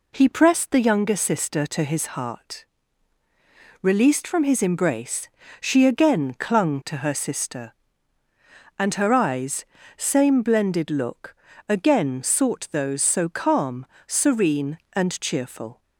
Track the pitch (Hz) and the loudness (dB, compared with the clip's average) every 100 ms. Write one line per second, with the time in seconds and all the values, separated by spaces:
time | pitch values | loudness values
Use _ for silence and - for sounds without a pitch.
0 | _ - 269 - 330 339 - 269 226 208 | _ 2 2 6 4 4 0 2 2 2
1 | 208 208 - 151 - 156 147 - 143 160 | 0 -2 -2 -4 -2 -4 -2 -2 -2 -4
2 | - - 120 113 _ - _ _ _ _ | -6 -8 -8 -10 _ -18 _ _ _ _
3 | _ _ _ _ _ _ - _ 185 202 | _ _ _ _ _ _ -20 _ 0 4
4 | 262 294 - 359 285 262 185 175 175 113 | 4 2 -2 0 2 2 0 0 0 -2
5 | 123 - - _ - - - 262 262 233 | -8 -10 -10 _ -20 -12 0 4 4 4
6 | 311 208 135 - - 226 175 139 - 143 | 4 4 -2 -6 0 2 2 -2 -6 -6
7 | 147 139 - 139 - 127 117 _ _ _ | -4 -4 -6 -8 -8 -10 -14 _ _ _
8 | _ _ _ _ _ - - - 202 190 | _ _ _ _ _ -20 -20 -4 -4 0
9 | 202 254 185 127 135 - - _ - - | 2 2 2 -2 -6 -10 -12 _ -20 -10
10 | - 277 285 269 226 220 202 175 151 147 | 0 2 4 2 2 0 2 -2 -2 -2
11 | 123 - - _ _ - - 208 302 269 | -4 -8 -20 _ _ -20 -4 0 2 2
12 | 139 131 - - 262 - - 156 139 139 | 0 -4 -4 0 0 -2 -6 -4 -4 -2
13 | - - 165 - 311 294 139 123 131 _ | -2 0 -2 -2 0 0 0 -6 -14 _
14 | - - 294 226 175 147 139 156 _ 202 | -8 0 0 2 0 0 -4 -8 _ -2
15 | 180 - - 151 123 - 113 - _ | -2 -2 -6 -6 -6 -12 -16 -16 _